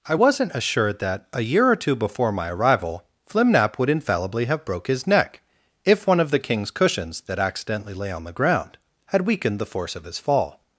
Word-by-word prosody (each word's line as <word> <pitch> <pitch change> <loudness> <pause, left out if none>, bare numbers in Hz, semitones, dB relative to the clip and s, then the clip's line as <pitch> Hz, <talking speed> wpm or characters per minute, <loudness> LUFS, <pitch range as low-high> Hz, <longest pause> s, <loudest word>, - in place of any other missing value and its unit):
I 155 - +1
wasn't 260 - +3
assured 105 -3 0
that, 95 -1 -4
a 125 - -2
year 180 - +4
or 235 - +6
two 145 -8 0
before 110 +1 -1
my 85 -4 -4
arrival, 90 -5 +1 0.2
Flimnap 210 - +3
would 130 +2 +1
infallibly 115 - -1
have 155 +3 -2
broke - - -6
his 130 -1 -1
neck, 200 +1 +2 0.4
if 210 +1 +4
one 185 -2 +5
of 160 -3 +2
the 145 -2 +2
king's 115 -6 -3
cushions, 100 - 0
that 95 - -7
accidentally 100 +1 -3
lay 100 0 -7
on 80 -2 -9
the 85 - -12
ground, - - 0 0.3
had 195 -1 0
weakened 145 - -1
the 110 - -3
force - - -6
of - - -12
his - - -8
fall. - - -1
120 Hz, 205 wpm, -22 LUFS, -, 0.4 s, or